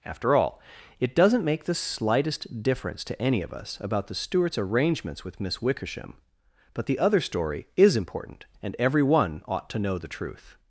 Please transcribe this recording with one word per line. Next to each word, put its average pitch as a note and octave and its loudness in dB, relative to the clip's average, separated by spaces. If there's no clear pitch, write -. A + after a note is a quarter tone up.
After A2+ 0
all, G2 2
it B2+ -2
doesn't G#3 6
make D#3 -2
the F3 -2
slightest A#2+ -2
difference A2 -2
to - -8
any B2 2
of - -8
us - -12
about G#2 -2
the G#2 -8
Stuarts' F3 -2
arrangements A#2 0
with - -10
Miss F#2 -4
Wickersham, - -4
but A2+ -4
the - 0
other G3+ 4
story D#2 -4
is F#3 8
important, - -6
and G2+ -6
every C3+ 4
one C3 2
ought F#2+ -4
to A2+ -4
know G2 0
the - -8
truth." - -10